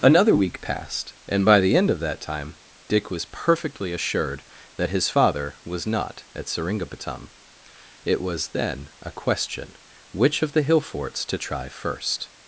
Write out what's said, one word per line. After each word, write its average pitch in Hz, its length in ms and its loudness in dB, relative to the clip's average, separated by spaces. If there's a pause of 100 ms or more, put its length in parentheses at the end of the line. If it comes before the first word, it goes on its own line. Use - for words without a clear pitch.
Another 180 320 8
week 98 260 0
passed, - 520 -6 (160)
and 98 160 4
by 104 140 8
the 95 180 4
end 190 140 4
of 85 80 0
that 78 220 -4
time, 76 360 -6 (300)
Dick 104 240 0
was 85 160 -4
perfectly 139 680 -2
assured 78 500 -2 (340)
that 87 120 0
his 92 200 0
father 76 580 2
was 87 200 -6
not - 380 -4 (100)
at - 140 -8
Seringapatam. 82 840 -6 (720)
It 90 160 2
was 87 280 -4
then 71 420 -4 (120)
a 87 80 -8
question - 640 -4 (360)
which 110 280 2
of 147 120 -2
the 151 100 2
hill 156 160 4
forts - 460 -6
to - 120 -4
try 67 300 -6
first. - 640 -6 (180)